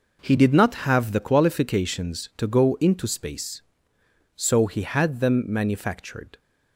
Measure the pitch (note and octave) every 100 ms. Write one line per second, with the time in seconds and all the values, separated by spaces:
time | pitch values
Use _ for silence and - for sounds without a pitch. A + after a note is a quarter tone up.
0 | _ _ - C3 C3+ D3 A#3 - C#3 B2+
1 | A2+ G#2 - C3 E3 - C3 G#2 F2+ -
2 | F2 D#2+ - - A2 A#2+ C3 B2+ E3+ F3+
3 | A2+ - D#2 D2 - - _ _ _ _
4 | _ _ _ - - A#2 A2 A2 F2 C#3
5 | D#3+ B2 B2+ B2+ - G#2+ G#2 G2+ A2 -
6 | - - - - _ _ _